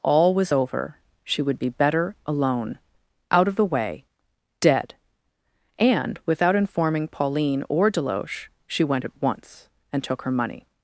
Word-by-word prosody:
All 170 +5 +5
was 190 -3 0
over, 135 -3 -1 0.2
she - - -1
would 140 -2 -1
be 125 - -1
better 160 - +1
alone, 135 -6 -1 0.5
out 180 +1 +6
of 200 - -1
the 215 - +4
way, 195 - -3 0.6
dead! - - +4 0.8
And, 240 +2 +2
without 175 +3 +3
informing 160 -6 0
Pauline 140 -1 -1
or 190 +9 +3
Deloche, 170 -8 -4 0.2
she - - 0
went 140 -4 -1
at - - -11
once - - -4 0.2
and 140 -1 -2
took 130 0 -4
her 130 - -4
money. 120 -2 -3
150 Hz, 150 wpm, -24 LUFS, 140-180 Hz, 0.8 s, out